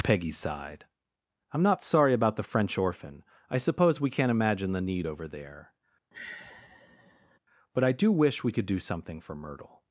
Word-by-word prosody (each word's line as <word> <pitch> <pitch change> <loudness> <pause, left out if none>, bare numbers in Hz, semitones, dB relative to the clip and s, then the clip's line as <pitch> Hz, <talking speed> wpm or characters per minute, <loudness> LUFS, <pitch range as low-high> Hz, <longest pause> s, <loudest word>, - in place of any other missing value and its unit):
Peggy 85 -7 +1
sighed. 75 -1 -9 0.7
''I'm 150 - -1
not 195 0 +3
sorry 145 -5 +5
about 110 -3 +2
the - - -7
French 110 -5 0
orphan. 90 -7 -4 0.3
I 130 - 0
suppose 165 +3 +2
we 140 - +1
can't 130 -2 +1
imagine 105 -4 0
the 95 0 -3
need 90 -3 -3
over 80 0 -7
there. 75 0 -15 2.0
But 130 - +2
I 130 - +4
do 210 +11 +3
wish 150 -8 +2
we 120 - 0
could - - -2
do 95 -2 -2
something 85 -2 -8
for 80 - -13
Myrtle." 75 -1 -16
100 Hz, 170 wpm, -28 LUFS, 80-130 Hz, 2.0 s, sorry